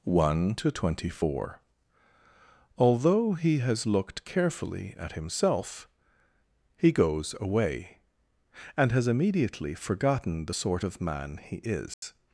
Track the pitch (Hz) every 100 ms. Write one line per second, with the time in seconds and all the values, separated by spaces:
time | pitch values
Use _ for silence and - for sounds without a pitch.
0 | - 87 76 80 92 110 156 - 85 78
1 | 87 - 82 69 50 - _ _ _ _
2 | _ _ _ _ - _ _ - 123 120
3 | 151 208 226 165 160 151 127 110 113 101
4 | 95 - - 185 175 - 90 92 98 -
5 | 85 - 78 - 190 104 - - - _
6 | _ _ _ _ _ _ _ _ 165 147
7 | 82 78 76 - 98 107 98 64 - -
8 | _ _ _ _ _ - - - 131 127
9 | 120 120 196 190 113 - 73 - - 95
10 | 139 139 - 82 78 87 - 90 95 -
11 | 87 73 71 76 - - 113 87 - -
12 | - _ _